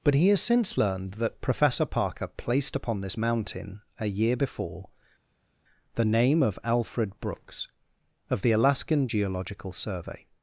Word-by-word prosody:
But 145 -2 +4
he 170 +8 +5
has 205 -2 +5
since 235 -3 +4
learned 95 -2 -1
that 115 +1 -4
Professor 130 +1 +3
Parker - - -3
placed 130 +4 0
upon 115 -7 -3
this 95 +2 -2
mountain, 110 -3 -3 0.2
a 110 - -3
year 110 +5 0
before, 140 - -5 1.1
the 115 - +1
name 120 +8 +3
of 105 - +1
Alfred 115 -3 -2
Brooks, - - -5 0.6
of - - -2
the 115 - +4
Alaskan 135 +4 +3
Geological 95 -3 -3
Survey. 90 -2 -2
115 Hz, 145 wpm, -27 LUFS, 100-135 Hz, 1.1 s, he